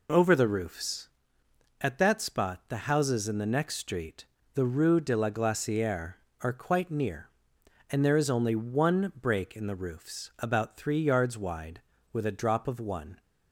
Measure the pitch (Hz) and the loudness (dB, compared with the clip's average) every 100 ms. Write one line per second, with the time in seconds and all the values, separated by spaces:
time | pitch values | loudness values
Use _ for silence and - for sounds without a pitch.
0 | - 165 180 160 117 101 85 - - - | 4 4 6 6 4 2 -4 -8 -8 -10
1 | - _ _ _ _ _ _ _ 135 127 | -14 _ _ _ _ _ _ _ -4 2
2 | 190 220 - - 95 90 _ 110 131 147 | 2 4 -2 -2 -4 -4 _ -8 0 2
3 | 139 120 104 104 104 127 151 - - 92 | 2 0 0 -2 0 0 -2 -8 -6 -6
4 | 80 - - _ _ - 127 131 165 170 | -6 -14 -20 _ _ -2 0 2 4 4
5 | 139 113 107 107 113 107 - 107 110 90 | 2 0 0 0 0 0 -2 0 0 -2
6 | 82 - _ _ 123 123 - 180 175 151 | -6 -14 _ _ -6 -6 -2 -2 -2 -4
7 | 123 73 - _ _ _ _ _ _ 139 | -4 -6 -16 _ _ _ _ _ _ 0
8 | 143 151 139 120 117 113 117 131 165 185 | 4 4 2 0 0 0 -2 0 2 2
9 | 196 127 127 101 90 110 104 95 90 85 | -2 -4 -2 0 -2 -8 -8 -6 -8 -10
10 | - - - - 117 117 113 - - 151 | -16 -14 -16 -10 -2 0 -2 -6 -2 0
11 | 151 127 123 110 95 80 80 82 _ _ | 2 2 2 -2 -6 -6 -10 -16 _ _
12 | _ 117 107 101 113 110 - 120 107 90 | _ -4 -4 -2 0 0 -2 -6 -6 -6
13 | 76 92 _ _ _ | -8 -18 _ _ _